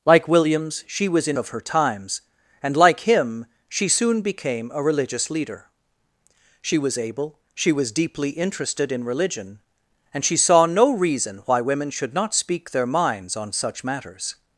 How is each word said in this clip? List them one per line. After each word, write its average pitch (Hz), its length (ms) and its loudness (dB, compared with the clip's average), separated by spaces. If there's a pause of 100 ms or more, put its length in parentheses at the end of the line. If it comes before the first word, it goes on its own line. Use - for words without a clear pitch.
Like 160 220 6
Williams 156 600 2
she - 200 -2
was 170 200 0
in 143 100 0
of 123 140 -2
her 113 120 -8
times, 110 600 -2 (400)
and 139 160 -2
like 170 240 6
him 120 460 0 (200)
she - 220 -2
soon 233 320 2
became 131 520 -4
a 147 100 -4
religious 143 480 0
leader. 143 360 -6 (960)
She - 160 -2
was 139 200 0
able, 123 420 -6 (160)
she - 180 2
was 139 180 0
deeply 147 400 -2
interested 151 600 -4
in 123 140 -4
religion, 120 540 -4 (540)
and 139 120 -4
she 170 120 0
saw 165 280 6
no 202 260 4
reason 135 540 -2
why 123 160 2
women 139 300 -2
should 123 220 -6
not 202 220 -2
speak - 360 -4
their 123 160 -2
minds 123 500 -2
on 104 160 -8
such - 300 -6
matters. 127 520 -8 (220)